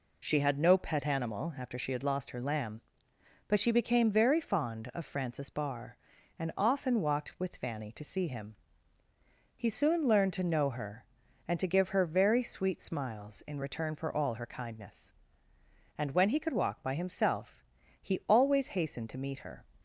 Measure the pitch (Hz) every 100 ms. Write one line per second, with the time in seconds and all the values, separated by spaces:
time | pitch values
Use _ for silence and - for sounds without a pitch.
0 | _ _ - 147 143 143 165 185 - 151
1 | 143 139 120 104 156 131 127 127 - 127
2 | 139 139 - 123 131 151 113 110 _ _
3 | _ _ _ _ _ 208 240 226 226 240
4 | 226 202 233 320 - 180 120 113 110 -
5 | - 147 127 - 139 - 147 120 117 -
6 | _ - _ - 165 - 208 269 262 240
7 | 151 147 - - 180 - 123 110 107 -
8 | - 190 170 123 104 110 _ _ _ _
9 | _ _ _ _ _ _ 233 - 294 339
10 | 277 214 196 180 180 160 143 120 104 110
11 | - _ _ _ - 170 180 190 185 196
12 | 170 170 196 240 233 - 190 175 - 156
13 | 127 107 104 - - 143 139 - 160 156
14 | 160 - 143 110 117 - 120 110 98 -
15 | - - _ _ _ _ - - - -
16 | 147 147 214 294 - 254 113 107 131 143
17 | 180 - 202 104 - - _ _ _ _
18 | - 190 - 220 277 277 269 190 156 -
19 | 113 131 139 135 87 65 - _